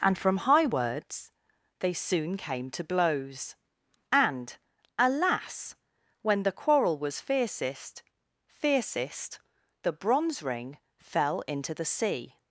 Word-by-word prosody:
And 195 -1 +4
from 190 +1 +3
high 290 +10 +6
words 125 - -3 0.5
they 185 -1 0
soon 175 +1 -1
came 130 -7 -5
to 175 - -5
blows, 155 -6 -1 0.6
and, 125 -1 +3 0.4
alas! 275 +9 +2 0.5
when 210 -2 +3
the 195 0 +2
quarrel 285 - +3
was 145 -1 -4
fiercest 230 - -3 0.4
fiercest 275 -6 -1 0.4
the - - +1
bronze 255 - 0
ring 130 +2 -5 0.2
fell 145 +1 0
into 145 +1 -4
the 165 - -5
sea. 160 - -1
180 Hz, 115 wpm, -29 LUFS, -, 0.6 s, high